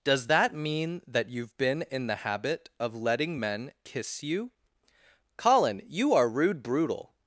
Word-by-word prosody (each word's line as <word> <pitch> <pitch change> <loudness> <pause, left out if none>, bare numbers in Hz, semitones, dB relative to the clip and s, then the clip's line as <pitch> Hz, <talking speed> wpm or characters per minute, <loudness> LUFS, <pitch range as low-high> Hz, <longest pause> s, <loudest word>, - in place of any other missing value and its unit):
Does 135 -4 +2
that 225 +11 +5
mean 155 +3 -3
that 120 -2 -1
you've 120 -3 -9
been 135 +4 +1
in 130 -2 -4
the 105 -2 -1
habit 105 +11 -3
of 115 -1 -3
letting 120 +6 -1
men 105 +5 -4
kiss - - -7
you?' 190 +12 -3 0.8
'Colin, - - +5
you 280 +2 +2
are 120 - +6
rude 155 - +1
brutal.' 140 +7 -2
135 Hz, 155 wpm, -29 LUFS, 120-160 Hz, 0.8 s, are